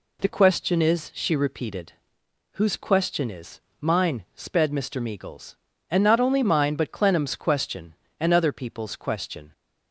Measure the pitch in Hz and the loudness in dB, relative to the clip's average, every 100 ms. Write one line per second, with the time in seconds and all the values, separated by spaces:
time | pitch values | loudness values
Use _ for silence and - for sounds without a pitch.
0 | _ _ 196 - 190 - - 170 160 170 | _ _ -6 4 4 4 -2 2 2 0
1 | - - - 147 139 - 117 92 85 _ | -4 -10 -2 0 0 -2 -6 -6 -10 _
2 | _ _ _ _ _ - 214 - - 196 | _ _ _ _ _ -2 -2 -2 0 0
3 | 185 - 123 90 85 - _ _ 156 175 | 0 -4 -6 -6 -14 -20 _ _ 0 2
4 | 185 123 - - - 170 156 143 131 131 | 2 -2 -8 -18 -2 0 2 0 -4 -6
5 | 117 104 90 73 - _ _ _ _ 185 | -6 -6 -10 -12 -18 _ _ _ _ 2
6 | 208 226 254 269 220 156 143 147 156 - | 4 4 2 2 2 2 2 0 -4 0
7 | 202 175 143 - - 143 - 90 82 _ | 2 2 -2 -4 -2 -2 -2 -10 -12 _
8 | _ _ 165 175 160 - 120 - 110 - | _ _ 2 2 2 -2 -8 -6 -8 -6
9 | - 107 - 82 76 _ _ _ _ | -6 -6 -6 -12 -16 _ _ _ _